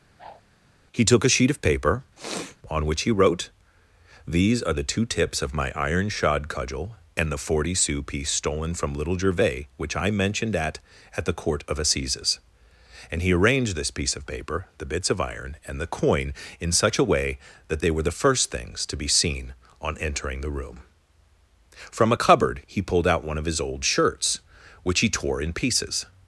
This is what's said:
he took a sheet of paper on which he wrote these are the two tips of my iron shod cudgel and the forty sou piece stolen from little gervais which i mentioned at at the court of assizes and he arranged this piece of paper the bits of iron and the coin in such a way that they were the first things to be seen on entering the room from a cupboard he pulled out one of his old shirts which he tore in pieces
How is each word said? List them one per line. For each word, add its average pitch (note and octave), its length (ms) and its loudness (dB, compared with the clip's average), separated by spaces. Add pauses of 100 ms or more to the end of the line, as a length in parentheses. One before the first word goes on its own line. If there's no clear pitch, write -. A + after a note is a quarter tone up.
(920)
he A#2 120 4
took G#2+ 200 6
a C3 60 6
sheet B2+ 200 4
of - 120 -4
paper D#2 420 2 (640)
on D2+ 160 -2
which D#2 160 0
he A#2 100 0
wrote F#2+ 380 4 (760)
these G2 380 4
are E2 100 0
the C#2+ 160 -2
two A2 160 0
tips - 380 -2
of C#2+ 100 -6
my C2+ 220 -2
iron E2 340 0
shod D2 380 0
cudgel C#2 480 -6 (200)
and E2 160 0
the D2 60 -4
forty D#2+ 380 -2
sou C#2+ 260 0
piece C#2 300 -6
stolen D#2 420 -4
from D2 220 -4
little D#2 200 -2
gervais F2+ 600 0
which D#2+ 200 -6
i E2+ 140 0
mentioned G#2 460 0
at D#2 240 -2 (360)
at - 100 -4
the - 120 -2
court D2+ 300 -2
of D2 100 -2
assizes - 640 -2 (720)
and E2 100 -4
he F2+ 120 4
arranged A2 420 4
this C#2+ 160 -4
piece - 240 -4
of C2+ 120 -12
paper D2+ 420 -8 (100)
the - 80 -10
bits D#2 240 -4
of G#2 100 0
iron B1+ 460 -6
and C#2 120 -8
the E2+ 140 -6
coin D2 400 2 (260)
in E2+ 140 -2
such G#2+ 260 2
a D3 60 6
way C#2 340 2 (300)
that D#2 140 -2
they F2 80 4
were D#2+ 140 0
the E2+ 80 2
first - 380 2
things A#1 360 -8
to - 100 -6
be D2 120 -6
seen C2 460 0 (280)
on D#2 160 -4
entering C#2+ 420 -4
the D2 100 -4
room C2+ 340 -8 (880)
from - 440 2
a A#2 100 2
cupboard C#2+ 460 4
he - 120 -2
pulled F2+ 280 2
out E2 160 2
one D#2 140 -4
of D2+ 80 -4
his D#2+ 140 -2
old C2+ 240 -4
shirts - 540 0 (460)
which F2+ 160 2
he A2+ 100 2
tore C#2 320 -2
in E2 100 -2
pieces - 540 -2 (220)